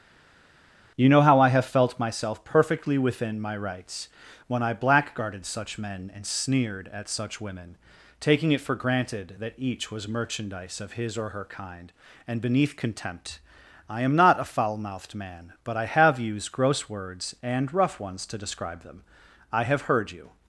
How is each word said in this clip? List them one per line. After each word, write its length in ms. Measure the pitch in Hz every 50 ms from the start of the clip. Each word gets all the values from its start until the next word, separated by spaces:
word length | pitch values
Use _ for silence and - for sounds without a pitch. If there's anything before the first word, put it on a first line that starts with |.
| _ _ _ _ _ _ _ _ _ _ _ _ _ _ _ _ _ - _
"You 120 | - 127 135
know 140 | 143 147
how 180 | 143 151 139 131
I 80 | 131 127
have 180 | 127 131 123
felt 320 | - - 135 127 120 - -
myself 460 | 117 113 - - - 110 110 - _
perfectly 540 | - - 156 156 - 170 156 - 147 143 139
within 440 | 131 123 117 - 120 110 110 107
my 140 | 107 107 107
rights 520 | 101 101 98 90 92 - - - - - - _ - - - - - _
when 160 | _ 123 120
I 120 | 120 117 113
blackguarded 720 | 101 123 131 139 143 143 - - - 113 107 101 98 87
such 340 | - - 113 101 - - -
men 340 | 107 101 98 92 92 98 -
and 120 | 101 101
sneered 640 | - - - - - 135 131 120 110 98 95 92 -
at 160 | - 101 104 -
such 320 | - - 107 101 - -
women 360 | 107 101 95 90 87 87 87 _ _ - - - - - _ _
taking 320 | - 147 151 147 156 160
it 80 | 147 135
for 140 | - - 131
granted 600 | 107 - 127 127 127 123 - - 104 95 87 98 92
that 140 | 107 113 -
each 340 | - 131 131 113 - - -
was 160 | 107 110 98
merchandise 760 | 104 113 117 117 113 - - 107 101 98 90 90 92 - -
of 120 | 104 98
his 240 | - 120 117 113 98
or 140 | 117 107 107
her 160 | - 101 95 _
kind 440 | - - 98 92 87 87 90 92 _ _ _ - - - -
and 160 | - 120 117
beneath 360 | 107 123 123 135 147 139 -
contempt. 640 | - - 117 101 - - 98 87 87 _ - - - _ _ - - - - - - _ -
I 140 | 107 117
am 120 | 127 131 143
not 240 | 160 180 185 156 -
a 60 | 139
foul 320 | - - - 117 107 107
mouthed 380 | 107 104 101 98 95 - - -
man, 400 | 104 98 92 87 85 87 87 - _ _
but 120 | 120 113
I 100 | 113 113
have 360 | 107 - 156 160 160 143 127
used 320 | 117 110 104 104 - -
gross 380 | - - 131 135 143 - - -
words 440 | 107 101 95 92 90 90 - - - _
and 300 | - 123 123 131 139 135
rough 280 | 156 190 190 - - -
ones 260 | 104 95 92 92 -
to 120 | - -
describe 440 | 104 101 98 - - 104 85 85 85
them." 220 | 85 87 71 92 - _ _ _ - - _ _ _ _ -
"I 100 | 113 117
have 180 | 110 143 139
heard 300 | - - 147 117 104 92
you." 200 | 90 82 73 - _ _ _